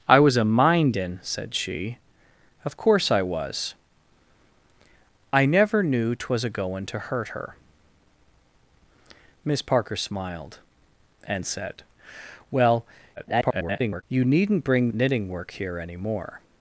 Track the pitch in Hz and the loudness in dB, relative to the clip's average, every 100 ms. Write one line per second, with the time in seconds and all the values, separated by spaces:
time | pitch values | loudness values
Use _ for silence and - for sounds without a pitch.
0 | - 131 147 123 107 113 147 170 147 101 | 6 8 8 4 2 4 4 4 2 0
1 | 90 90 - - 101 - - 85 101 123 | -6 -8 -10 -10 -8 -8 -6 -6 -8 -10
2 | _ _ _ _ _ _ 147 - 226 202 | _ _ _ _ _ _ -12 -2 2 2
3 | - 104 92 82 69 - - - _ _ | 2 0 0 -4 -6 -8 -10 -12 _ _
4 | _ _ _ _ _ _ _ _ _ _ | _ _ _ _ _ _ _ _ _ _
5 | _ _ _ 135 139 180 208 214 175 123 | _ _ _ 4 4 4 4 2 2 2
6 | 113 120 - 120 117 104 92 95 101 110 | 0 -2 -2 -2 -2 -4 -6 -6 -6 -8
7 | - 127 110 - - - _ _ _ _ | -6 -6 -6 -10 -12 -16 _ _ _ _
8 | _ _ _ _ _ _ _ _ _ _ | _ _ _ _ _ _ _ _ _ _
9 | _ - _ _ 151 143 - 131 107 104 | _ -20 _ _ -4 -4 0 0 0 -8
10 | - 101 92 85 73 - _ _ _ _ | -6 -6 -6 -8 -12 -20 _ _ _ _
11 | _ _ - 98 - - 95 - - _ | _ _ -6 -6 -6 -8 -8 -12 -20 _
12 | - - - - _ 135 120 117 - - | -20 -20 -20 -20 _ 4 4 4 -2 -20
13 | - - - 117 127 104 92 - 113 92 | -20 -18 -2 0 0 -2 -4 -2 -2 -4
14 | _ 127 127 151 202 202 139 127 123 110 | _ 0 4 2 2 0 2 2 2 0
15 | 131 127 95 90 92 - 95 87 85 87 | 0 0 -4 -8 -10 -8 -8 -6 -8 -8
16 | 104 104 - - _ _ | -6 -4 -6 -14 _ _